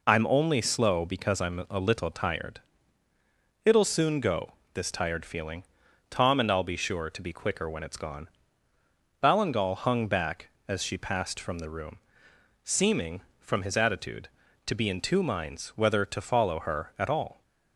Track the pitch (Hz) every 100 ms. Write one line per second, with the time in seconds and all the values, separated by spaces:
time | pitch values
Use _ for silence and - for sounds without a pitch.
0 | - 110 113 135 160 139 - - 113 87
1 | 85 95 - 98 90 87 87 98 95 113
2 | 85 - 92 80 - - _ _ _ _
3 | _ _ _ _ _ _ 220 220 196 -
4 | 160 151 113 82 - _ _ - 87 -
5 | 85 85 - 85 78 85 - _ _ _
6 | _ - 127 139 110 95 92 87 - 90
7 | 80 - 87 - 107 - 82 80 76 -
8 | 80 73 73 _ _ _ _ _ _ _
9 | _ _ 139 190 - 113 95 95 127 120
10 | 107 95 80 - - _ - 95 - 95
11 | - 95 90 - - 87 78 80 76 -
12 | _ _ - _ _ _ - - 202 190
13 | 82 90 - _ - 104 95 110 113 92
14 | - 55 - _ _ _ - 101 107 92
15 | - 190 165 92 76 - - - 110 104
16 | 98 - - 123 101 80 - 76 80 -
17 | 98 151 117 - _ _ _